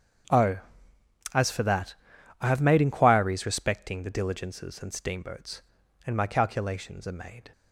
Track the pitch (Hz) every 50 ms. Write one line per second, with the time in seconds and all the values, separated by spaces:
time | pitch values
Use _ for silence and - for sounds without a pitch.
0 | _ _ _ _ _ - 139 123 113 98 92 90 - - - - - - _ _
1 | _ _ _ _ _ - - 135 127 - - - 107 107 101 92 92 - - _
2 | _ - - - - - - _ - 123 131 127 147 143 156 156 147 139 - -
3 | 135 123 117 107 98 95 92 92 - 101 - - - 107 101 - - - 95 92
4 | 90 98 95 - 98 92 92 - - 92 90 - - 90 - - - 98 - -
5 | _ 98 92 92 - - - - - - - - _ _ _ _ _ _ _ _
6 | _ - 117 110 101 101 - 135 113 101 - 113 101 98 95 95 - - 95 92
7 | 95 98 90 82 - - 110 120 - - - _ _ _